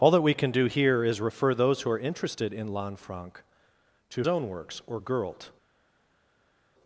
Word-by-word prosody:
All 150 - +10
that 180 +1 +7
we 150 -1 +5
can 145 -1 0
do 125 +1 +3
here 130 -1 +4
is 115 -2 0
refer 115 +4 +1
those 125 +2 +2
who 120 - 0
are 110 - 0
interested 125 - -4
in 110 +1 -7
Lanfranc 100 -3 -8 0.7
to 125 - -3
own 170 - +1
works 90 -2 -10
or 115 -2 -7
Gurlt. 125 +5 -5
120 Hz, 165 wpm, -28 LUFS, 105-135 Hz, 0.7 s, All